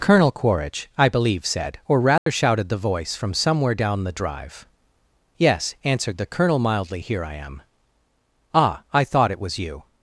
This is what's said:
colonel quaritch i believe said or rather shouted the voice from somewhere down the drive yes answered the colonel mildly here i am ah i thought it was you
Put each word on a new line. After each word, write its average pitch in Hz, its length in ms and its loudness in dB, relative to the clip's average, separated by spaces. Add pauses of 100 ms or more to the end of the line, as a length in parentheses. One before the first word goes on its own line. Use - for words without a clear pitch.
colonel 185 300 6
quaritch 85 640 -2
i 139 120 4
believe 117 360 0
said 76 320 -6 (100)
or 135 140 4
rather 139 300 2
shouted 110 380 0
the 104 180 -4
voice 85 280 -4
from 98 200 -4
somewhere 143 400 2
down 101 280 -2
the 92 80 -2
drive 78 540 -8 (680)
yes 135 480 0
answered 123 340 -2
the 101 80 -4
colonel 170 320 0
mildly 104 440 -2
here 90 240 -4
i 76 80 -10
am 71 280 -12 (920)
ah 143 300 2 (100)
i 143 100 2
thought 127 280 2
it 95 100 -8
was 95 180 -6
you 76 240 -8 (200)